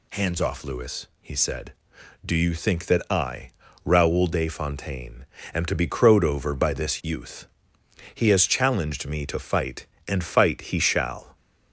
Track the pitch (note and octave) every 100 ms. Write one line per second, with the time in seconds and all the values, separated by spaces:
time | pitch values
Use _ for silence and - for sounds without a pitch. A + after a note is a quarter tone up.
0 | _ - F#2+ F2 D2+ C2+ C#2 B1 B1+ -
1 | - _ - C2+ - B1 A#1 - _ -
2 | - _ - E2 E2+ E2 - E2+ - F2
3 | - F#2+ C2 B1 - _ - - - F2
4 | E2+ F2 F2+ E2+ E2 - D2 C#2 D#2 B1+
5 | A#1+ A1+ - - - - F2 E2+ E2+ -
6 | A#2+ G#2+ D#2+ C#2+ D2 C2+ D2+ C#2 D#2 -
7 | E2 C2+ B1 - - _ _ _ _ -
8 | - - A2+ F#2+ - - C3 B2+ D#2 D2+
9 | C#2+ D2+ C#2+ - - F2+ C2 B1+ - _
10 | - G2 F2 - F#2+ - - E2+ - -
11 | B1 A#1+ - _ _ _ _